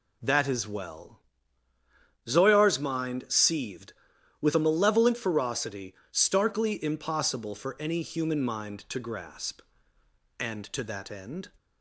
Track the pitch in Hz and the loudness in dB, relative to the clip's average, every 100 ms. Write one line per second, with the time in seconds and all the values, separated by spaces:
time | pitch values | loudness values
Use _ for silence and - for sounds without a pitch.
0 | _ _ 120 143 139 123 110 104 90 80 | _ _ 2 2 2 -2 -4 -6 -8 -12
1 | 87 - _ _ _ _ _ _ _ _ | -16 -20 _ _ _ _ _ _ _ _
2 | _ _ - 143 196 208 208 135 143 131 | _ _ 0 4 6 8 6 2 -2 -4
3 | 127 127 - - - 160 117 87 - _ | -4 -6 -2 2 2 0 -4 -8 -16 _
4 | _ _ _ _ 151 156 156 160 202 214 | _ _ _ _ 2 4 2 4 4 6
5 | 233 233 190 156 123 117 117 104 95 _ | 4 4 0 2 0 -2 -6 -8 -10 _
6 | _ - - 190 214 214 220 208 156 151 | _ 0 2 4 2 0 0 0 -2 -2
7 | - 156 143 127 107 104 131 - 156 170 | -2 0 0 -4 -6 -6 -8 -6 -4 -4
8 | 156 165 160 151 127 110 104 101 - 131 | -4 -4 0 0 0 -2 -6 -10 -8 -6
9 | 117 104 82 - - - _ _ _ _ | -4 -8 -8 -10 -10 -10 _ _ _ _
10 | _ _ _ - 120 107 101 - 110 101 | _ _ _ -8 -6 -6 -6 -6 -6 -8
11 | 95 101 95 170 - _ _ _ | -8 -12 -10 -10 -10 _ _ _